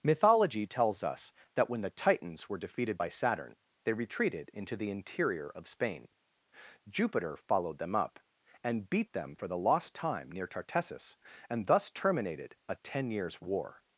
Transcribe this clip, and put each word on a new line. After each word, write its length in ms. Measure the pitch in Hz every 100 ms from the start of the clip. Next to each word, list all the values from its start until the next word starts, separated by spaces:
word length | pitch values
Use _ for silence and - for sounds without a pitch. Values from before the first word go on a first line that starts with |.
Mythology 600 | 151 156 208 226 196 110
tells 380 | 107 - 113 98
us 280 | 85 65 - _ _
that 160 | - 117
when 120 | 120
the 100 | 98
Titans 580 | - 196 185 87 80 -
were 80 | 98
defeated 400 | 98 - 117
by 140 | 95 85
Saturn 480 | - 123 87 62 55 _ _
they 80 | -
retreated 560 | 113 113 - 220 87 73
into 240 | 104 95 104
the 140 | 104
interior 580 | 98 - - 151 85 73
of 180 | 90 85
Spain; 400 | - 120 76 57 _ _ _ _ - - - -
Jupiter 480 | - 226 117 85
followed 440 | 73 - 98 87 73
them 180 | 85 104
up, 240 | 78 - _ _ _ -
and 260 | 123 117 95
beat 220 | 202 220
them 240 | 92 71
for 140 | 73 95
the 80 | 90
lost 380 | 98 156 -
time 360 | - 165 101 65
near 160 | 90 92
Tartessus, 680 | - - 170 170 67 - - - - -
and 180 | 117 92
thus 240 | 185 -
terminated 640 | - 196 170 95 73 69 - -
a 80 | 95
ten 340 | - 139 127
years' 300 | 107 87 -
war. 420 | 90 95 - - _